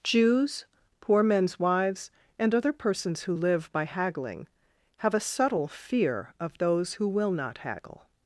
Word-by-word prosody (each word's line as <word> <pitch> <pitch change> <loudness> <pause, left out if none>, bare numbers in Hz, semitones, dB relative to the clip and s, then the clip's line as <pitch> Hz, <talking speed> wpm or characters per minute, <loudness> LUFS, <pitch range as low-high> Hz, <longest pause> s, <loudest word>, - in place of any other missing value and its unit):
Jews, 245 +4 +3 0.3
poor 210 -1 +4
men's 195 -3 +2
wives, 185 +2 +1 0.3
and 225 0 +3
other 285 +5 +2
persons 190 - -2
who 185 - -2
live 175 -1 0
by 155 0 0
haggling, 155 - -5 0.5
have 215 -1 +1
a 215 - +3
subtle 240 - 0
fear 245 - -2
of 165 -2 -8
those 175 0 +1
who 210 - -2
will 205 0 0
not 150 -8 -4
haggle. - - -11
190 Hz, 155 wpm, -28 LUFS, 170-220 Hz, 0.5 s, poor